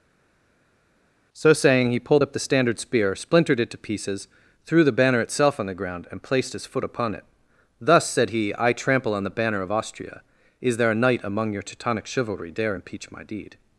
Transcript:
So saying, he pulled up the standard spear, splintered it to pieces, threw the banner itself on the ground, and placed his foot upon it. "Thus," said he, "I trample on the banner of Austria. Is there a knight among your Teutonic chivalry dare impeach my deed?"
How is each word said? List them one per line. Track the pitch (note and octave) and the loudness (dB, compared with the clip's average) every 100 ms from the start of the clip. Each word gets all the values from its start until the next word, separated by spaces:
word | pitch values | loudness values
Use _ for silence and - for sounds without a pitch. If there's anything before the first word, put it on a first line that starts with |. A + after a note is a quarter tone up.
| _ _ _ _ _ _ _ _ _ _ _ _ _ | _ _ _ _ _ _ _ _ _ _ _ _ _
So | - D#3 | 2 4
saying, | D3 D3+ B2+ B2 | 6 6 4 2
he | A#2+ | 0
pulled | - D3 | 2 4
up | C#3 | 4
the | A2 | -2
standard | - C3+ B2 G#2 | 0 0 2 -2
spear, | - A#2+ G2+ | -2 0 0
splintered | F#2+ - E3+ D#3+ B2 | -2 0 2 4 0
it | A#2 | 0
to | - | -6
pieces, | - G#2 - G2 - _ _ _ | -8 -6 -6 -8 -10 _ _ _
threw | - E3 | 0 4
the | D3 | 4
banner | A2 C3 A#2+ | 4 2 2
itself | A2 - D3 C3+ | -2 2 0 0
on | G2 | -8
the | |
ground, | F#2 F#2 F2 E2 | -6 -8 -8 -12
and | G2 | -14
placed | - C3 B2 | -2 -2 -2
his | G#2 - | -10 -8
foot | C3 | -8
upon | - - A#2 | -6 -4 -6
it. | F#2 _ _ _ _ _ _ | -6 _ _ _ _ _ _
"Thus," | A#2 E3+ - | 4 4 4
said | - A2+ | 0 0
he, | A2+ G#2 - | 0 -2 0
"I | A#2 | 0
trample | A#2+ - C3 B2 | 0 0 0 0
on | G#2 | -2
the | G2 | -4
banner | A2+ A2+ G2+ | -2 -2 -2
of | F#2 | -2
Austria. | G#2+ - - - - _ _ _ _ | -2 -4 -14 -16 -16 _ _ _ _
Is | B2+ A2+ | -2 0
there | A#2 | 0
a | A2 | 2
knight | B2+ A#2+ | 2 0
among | G#2 G2+ A2 | -2 -4 -4
your | G2+ | -6
Teutonic | - - A#2+ G#2+ - | -10 -8 -6 -6 -4
chivalry | - A2 F#2+ E2+ | -6 -4 -6 -8
dare | D#2+ A2 | -4 -4
impeach | F#2 - - - | -4 -10 -16 -14
my | - | -18
deed?" | D#2 G#2+ - - _ | -12 -12 -14 -20 _